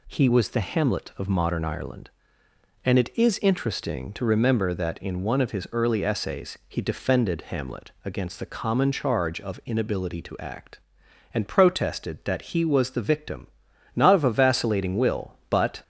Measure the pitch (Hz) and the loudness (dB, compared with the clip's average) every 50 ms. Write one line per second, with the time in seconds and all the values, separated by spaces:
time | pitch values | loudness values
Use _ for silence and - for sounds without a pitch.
0 | _ - - - 143 127 120 123 107 - - 117 101 - - 170 156 127 98 - | _ -8 0 2 4 6 6 4 2 2 -2 -4 -4 0 0 0 2 2 0 0
1 | - - - - 95 95 95 90 85 85 85 82 80 78 78 76 73 62 - - | -4 -10 -8 -8 -2 0 2 2 2 2 0 0 -2 -2 -4 -4 -6 -8 -10 -12
2 | - - _ _ _ _ _ _ _ _ _ _ _ _ _ _ _ 131 127 127 | -16 -18 _ _ _ _ _ _ _ _ _ _ _ _ _ _ _ 4 4 4
3 | 123 - _ - 233 240 196 - - 196 185 - - 110 98 - - 92 76 65 | 4 2 _ 2 2 2 2 2 2 2 2 2 -2 -4 -4 -4 -6 -4 -4 -4
4 | 65 90 104 - 127 113 110 107 120 131 131 107 95 90 87 90 87 82 - - | -6 -8 -6 -2 2 2 4 4 4 4 4 2 2 0 0 0 -2 -4 -4 -4
5 | 92 95 90 90 92 104 123 139 131 113 - 95 87 - - 117 117 120 117 107 | -6 -4 -4 -2 -2 0 0 0 0 0 -2 -6 -6 -4 -2 0 0 2 2 2
6 | 85 101 104 - - 80 71 69 65 - - - _ _ - 120 104 - 107 - | 0 0 -2 -2 -4 -6 -6 -6 -8 -12 -16 -18 _ _ -6 -4 -2 -2 -4 -2
7 | - - 131 127 120 95 87 78 - - 92 80 69 64 53 50 - - _ _ | 0 2 2 2 2 0 -2 -4 -6 -8 -6 -6 -6 -6 -10 -12 -14 -18 _ _
8 | _ 101 98 107 92 90 - - - - - - - 113 113 127 135 139 135 - | _ -8 -6 -4 -6 -6 -6 -8 -10 -10 -8 -6 -4 -2 0 2 0 0 -2 -2
9 | - 139 123 98 87 82 82 - 98 98 92 - _ - 113 113 110 - 104 95 | -2 0 0 0 0 -2 -4 -6 -8 -8 -10 -8 _ -4 -2 -2 -2 -2 -2 -2
10 | 92 87 87 85 82 - - - 87 73 62 - _ - - - _ _ _ _ | -2 -4 -6 -6 -8 -10 -12 -10 -10 -10 -10 -12 _ -20 -20 -20 _ _ _ _
11 | _ _ _ _ _ _ - 117 101 - - - 190 180 180 - 107 82 - - | _ _ _ _ _ _ -4 -4 -4 0 4 6 6 6 4 0 -4 -4 -4 -6
12 | - 90 80 - _ - 92 - - - - 170 165 160 143 135 127 - - 127 | -8 -10 -10 -6 _ -4 -4 -4 -6 -4 -2 -2 0 2 2 2 2 0 -2 -4
13 | 104 117 156 - - - 76 62 60 _ _ _ _ _ _ _ _ _ _ 120 | 0 0 -2 -2 -2 -10 -10 -10 -10 _ _ _ _ _ _ _ _ _ _ 4
14 | 127 170 202 170 147 123 110 127 131 131 120 - - 113 107 98 92 90 92 104 | 6 6 6 6 4 2 4 4 4 4 4 2 0 0 0 0 0 0 0 2
15 | 131 113 76 64 - - - _ _ _ - 95 98 120 - - - | 2 0 0 -2 -6 -10 -16 _ _ _ 0 0 2 0 -4 -10 -20